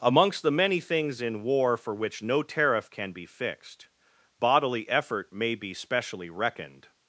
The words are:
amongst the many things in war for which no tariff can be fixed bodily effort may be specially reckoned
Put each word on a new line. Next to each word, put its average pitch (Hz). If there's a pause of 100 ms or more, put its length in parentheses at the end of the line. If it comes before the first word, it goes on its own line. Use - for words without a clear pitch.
amongst 156
the 160
many 180
things 151
in 110
war 127
for 113
which 104
no 127
tariff 143
can 98
be 87
fixed - (500)
bodily 123
effort 120
may 113
be 101
specially 98
reckoned 82 (200)